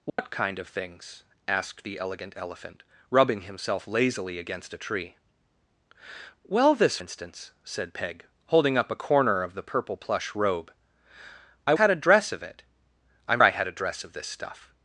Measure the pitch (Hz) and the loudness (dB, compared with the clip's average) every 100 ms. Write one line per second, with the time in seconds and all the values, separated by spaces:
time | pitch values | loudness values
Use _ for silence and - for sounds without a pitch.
0 | - - - - 101 95 90 98 92 87 | -8 -10 -10 -4 -4 -4 -8 -8 -8 -14
1 | - - _ _ - 95 - - 104 98 | -20 -20 _ _ -2 -2 -2 -10 -10 -6
2 | 95 92 95 98 90 87 87 85 - _ | -6 -6 -10 -10 -10 -10 -14 -18 -20 _
3 | _ 127 127 104 90 95 - 95 - 110 | _ 4 4 2 -6 -10 -4 -4 -2 0
4 | 127 104 92 87 87 92 - - - 104 | 0 0 -8 -8 -8 -10 -10 -14 -6 -6
5 | 87 _ _ _ _ _ _ _ _ _ | -6 _ _ _ _ _ _ _ _ _
6 | - - - _ - 214 277 262 165 - | -20 -18 -20 _ -2 4 4 6 2 2
7 | - - 87 - - _ - - 87 - | -10 -12 -14 -14 -20 _ -10 -8 -6 -6
8 | 87 85 - _ _ 165 143 131 110 113 | -8 -8 -20 _ _ 4 6 2 0 -6
9 | - 143 127 95 90 95 - 131 - 95 | 2 4 4 2 -2 -8 -4 -4 -4 -10
10 | - 101 - 104 104 87 82 _ _ _ | -2 -4 -2 0 0 0 -6 _ _ _
11 | _ - - - - _ - 156 208 175 | _ -20 -20 -20 -20 _ 0 4 4 2
12 | 160 208 - 87 85 - _ _ _ _ | 6 4 4 -8 -10 -16 _ _ _ _
13 | _ _ - 120 107 98 92 87 92 - | _ _ -2 6 6 6 -4 -4 -6 -6
14 | 85 - - - - - - _ | -12 -12 -12 -10 -12 -12 -20 _